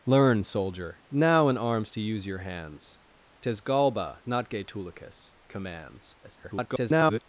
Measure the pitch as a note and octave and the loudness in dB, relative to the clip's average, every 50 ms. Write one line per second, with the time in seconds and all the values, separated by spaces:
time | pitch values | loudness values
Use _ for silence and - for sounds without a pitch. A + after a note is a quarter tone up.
0 | _ B2 C3 C#3 C#3 C3 A#2+ G#2 G2 - - G#2+ F#2+ F#2+ F2+ F2+ F2 E2 - - | _ 4 6 6 6 6 4 4 0 0 -2 -2 -2 -2 -4 -6 -10 -10 -12 -16
1 | _ _ C3+ C#3+ D#3 E3 E3 D#3+ D#3 C#3 B2+ - A#2 A#2 A#2 A2+ G#2+ - - A#2 | _ _ 0 2 4 6 6 6 6 4 4 2 0 0 0 0 -2 -4 -4 -4
2 | G#2+ G#2+ A2 G#2 F#2+ G2 F#2+ F#2 F2+ F#2 F2+ F2 D#2+ D#2 D2+ C#2+ - - - _ | -2 -2 -2 -4 -4 -6 -8 -8 -8 -8 -8 -8 -10 -10 -12 -14 -16 -18 -20 _
3 | _ _ _ _ _ _ _ _ - B2 A2+ G#2 - - C3+ C#3 C#3 C3+ A2+ G#2+ | _ _ _ _ _ _ _ _ -4 -4 -4 -4 -2 0 2 4 4 4 2 0
4 | F2 D2+ - - _ A#2+ A#2+ B2 A#2+ - B2 G#2 G2 - - G#2 F#2 F2 - - | -4 -6 -8 -10 _ -4 -2 -2 -2 -4 -6 -6 -6 -6 -8 -8 -8 -8 -12 -14
5 | - D2+ - - - - _ _ _ _ - G#2 F#2+ F#2 E2+ E2 D#2 C2 - F#2 | -18 -16 -16 -18 -20 -20 _ _ _ _ -10 -8 -8 -8 -10 -10 -14 -16 -18 -18
6 | - - - _ - - - - - - G#2 G2+ B2+ - C3 B2+ B2 A2 D#3 D#3+ | -20 -20 -20 _ -20 -20 -20 -18 -14 -8 -6 -6 -4 -2 -2 -2 0 2 4 4
7 | D#3+ D#3 - - _ | 4 4 2 2 _